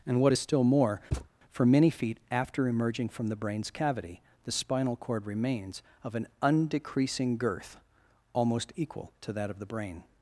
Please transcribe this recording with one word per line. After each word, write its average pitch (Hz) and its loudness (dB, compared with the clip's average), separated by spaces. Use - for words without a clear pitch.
And 123 2
what 139 6
is 131 4
still 135 2
more, 123 4
for - 2
many 143 8
feet 113 -4
after 127 0
emerging 117 0
from 113 -4
the 107 -2
brain's 107 -4
cavity, 110 -4
the 120 -6
spinal 131 -2
cord 110 -6
remains 104 -4
of 110 -8
an 113 -4
undecreasing 143 0
girth, 107 -4
almost 117 0
equal - -8
to - -8
that 104 -4
of 98 -10
the 101 -10
brain. 98 -8